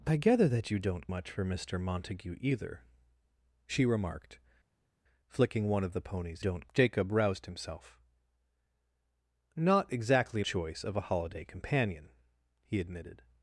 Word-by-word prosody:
"I 155 0 +4
gather 220 +6 +7
that 115 -5 -1
you 105 - +1
don't 95 -3 -4
much 90 0 -7
for 100 - -4
Mister 95 0 -4
Montague, 90 0 -6
either," 130 - -3 0.8
she 135 - +2
remarked, 100 -10 -1 0.9
flicking 115 -4 +2
one 100 -2 +2
of 90 - -5
the 90 - -3
pony's 90 -1 -8
don't. 95 -4 -4
Jacob 105 -6 +4
roused 105 -4 +2
himself. 90 -7 -11 1.5
"Not 190 +2 +4
exactly 125 -3 +3
choice 85 -5 -3
of 105 -2 -5
a 100 - -3
holiday 85 -2 -2
companion," 95 - -2 0.5
he 95 - -3
admitted. 85 -5 -10
100 Hz, 135 wpm, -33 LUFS, 90-115 Hz, 1.5 s, gather